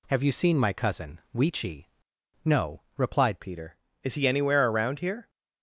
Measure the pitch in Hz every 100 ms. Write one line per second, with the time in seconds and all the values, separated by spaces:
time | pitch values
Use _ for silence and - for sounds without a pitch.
0 | - 131 139 - 175 160 110 95 107 -
1 | 76 76 _ 117 156 - 98 73 - _
2 | _ _ _ _ 156 139 80 76 _ -
3 | 131 - 123 98 - 85 80 _ _ _
4 | 131 147 131 139 143 143 123 110 117 143
5 | 175 226 - _ _ _